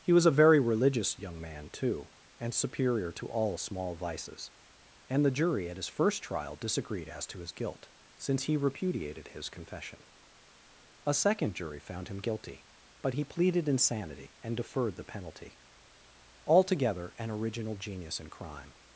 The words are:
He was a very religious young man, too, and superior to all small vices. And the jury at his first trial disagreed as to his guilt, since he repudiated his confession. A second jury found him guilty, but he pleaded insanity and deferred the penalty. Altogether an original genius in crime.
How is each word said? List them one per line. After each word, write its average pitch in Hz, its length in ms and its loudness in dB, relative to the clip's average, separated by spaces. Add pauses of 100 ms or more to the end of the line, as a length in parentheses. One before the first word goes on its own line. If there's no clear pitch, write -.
He - 80 2
was 170 140 8
a 170 60 10
very 156 280 10
religious 117 600 2
young 90 200 -8
man, 78 300 -10
too, 98 400 -2 (300)
and 117 160 -4
superior 123 560 0
to - 160 -8
all 110 300 0
small 92 360 -4
vices. 82 560 -8 (580)
And 135 160 2
the 135 140 2
jury 139 320 2
at 87 80 -8
his 92 100 -6
first - 360 2
trial 73 320 -4
disagreed 104 520 -4
as 78 200 -8
to - 120 -12
his 85 120 -8
guilt, - 360 -8 (280)
since 135 280 0
he 151 140 2
repudiated 131 720 -2
his 78 200 -10
confession. - 540 -12 (1040)
A 147 80 2
second 175 400 2
jury 76 260 -6
found 90 280 -8
him 98 120 -6
guilty, 107 460 -6 (380)
but 135 100 0
he 143 100 -2
pleaded 170 460 2
insanity 107 720 0
and 113 160 -4
deferred 117 380 -2
the - 80 -10
penalty. - 560 -12 (880)
Altogether 139 720 4
an 113 100 -4
original 110 460 -2
genius 92 440 -8
in 78 120 -12
crime. 73 420 -12 (220)